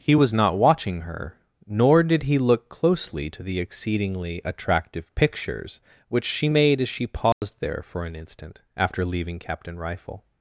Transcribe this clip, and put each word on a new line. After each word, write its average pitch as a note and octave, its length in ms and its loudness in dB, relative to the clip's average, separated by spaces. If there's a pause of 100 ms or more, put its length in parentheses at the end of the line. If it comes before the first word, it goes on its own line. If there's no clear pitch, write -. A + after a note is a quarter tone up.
He D3 120 6
was C#3 180 6
not G#2 240 2
watching G2+ 460 2
her, E2 340 -10 (300)
nor B2+ 360 6
did E3 200 2
he C#3+ 160 0
look A#2+ 320 2
closely E2+ 600 0
to - 120 -16
the F#2 160 -4
exceedingly F#2 840 -4
attractive - 720 -2
pictures - 640 -2 (260)
which A#2+ 160 0
she - 260 -2
made D3 360 2
as B2+ 60 0
she - 180 -6
paused - 540 -2
there D2+ 200 -4
for E2+ 240 -8
an E2 100 -8
instant - 460 -16 (160)
after F#2 300 0
leaving E2+ 320 -4
Captain E2+ 400 -10
Rifle. E2+ 440 -10 (180)